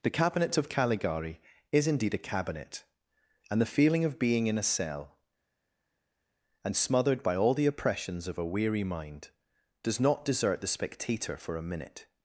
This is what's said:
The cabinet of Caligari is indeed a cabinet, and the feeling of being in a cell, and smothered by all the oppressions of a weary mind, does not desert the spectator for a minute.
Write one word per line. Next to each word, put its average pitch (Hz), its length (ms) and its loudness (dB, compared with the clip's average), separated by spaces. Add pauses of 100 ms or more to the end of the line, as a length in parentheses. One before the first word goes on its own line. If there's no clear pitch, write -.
The - 60 2
cabinet 170 480 2
of 147 100 2
Caligari 87 720 0 (320)
is 147 160 4
indeed 117 280 2
a - 100 -8
cabinet, 85 600 -6 (640)
and 107 100 2
the 117 60 4
feeling 156 360 4
of 151 140 -2
being 117 300 2
in 110 100 0
a 107 60 -2
cell, 73 540 -4 (1500)
and 101 120 -4
smothered 127 460 2
by 90 140 2
all 110 180 4
the 143 140 2
oppressions 92 580 -4
of 87 140 -6
a 85 60 -2
weary 107 360 0
mind, 80 480 -6 (540)
does 113 160 -2
not 143 260 2
desert 113 360 0
the 101 60 -6
spectator - 680 -6
for 85 180 -8
a 80 60 -6
minute. 82 460 -8 (160)